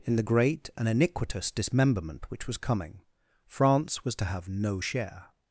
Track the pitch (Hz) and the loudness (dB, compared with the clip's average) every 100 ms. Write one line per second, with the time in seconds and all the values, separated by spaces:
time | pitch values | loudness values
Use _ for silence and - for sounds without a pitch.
0 | - 117 107 117 127 160 - - 113 110 | 2 0 4 4 4 0 -10 -2 0 4
1 | 175 - - 95 - - 101 123 135 104 | 2 0 -6 -6 -4 -4 0 2 4 2
2 | 80 71 - - - 120 - 110 82 95 | -4 -12 -12 -10 -8 -6 -2 -2 -4 -14
3 | _ _ _ _ _ - 135 139 156 - | _ _ _ _ _ 2 4 4 0 -6
4 | 127 - 90 92 90 98 104 95 - 131 | -6 -4 -4 -4 -6 -2 -2 -2 -4 -4
5 | 95 - - _ _ | -6 -10 -20 _ _